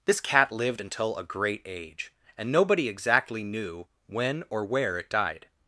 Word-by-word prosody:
This 200 - +4
cat 135 -3 +5
lived 120 0 -2
until 110 +2 -4
a - - -7
great 105 +1 -2
age, 85 -4 -10 0.2
and 115 +5 -5
nobody 195 +5 +5
exactly 105 +2 +2
knew 105 -5 -8 0.2
when 130 - -2
or 110 -1 -3
where 130 -2 0
it 90 - -8
died. - - -1
110 Hz, 170 wpm, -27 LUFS, 100-130 Hz, 0.2 s, cat